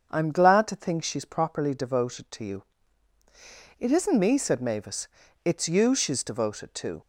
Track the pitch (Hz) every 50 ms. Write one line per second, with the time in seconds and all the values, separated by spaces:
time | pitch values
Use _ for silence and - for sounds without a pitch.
0 | _ _ - 156 160 156 147 180 180 180 190 208 220 - 196 - - 190 170 165
1 | - - - 143 - _ - - 160 160 - - 147 147 135 135 139 120 135 123
2 | 120 123 - - - _ - - 113 98 98 95 - _ _ _ _ _ _ _
3 | _ _ _ _ _ _ _ - - - - - - - _ _ - 240 277 285
4 | - 427 339 220 180 202 269 277 - - 151 123 127 120 110 107 - 104 - -
5 | - _ _ _ - _ _ _ _ 175 165 - - 165 165 190 220 247 269 262
6 | - - 139 117 - - 110 120 113 107 104 - - - _ - - 110 82 78
7 | _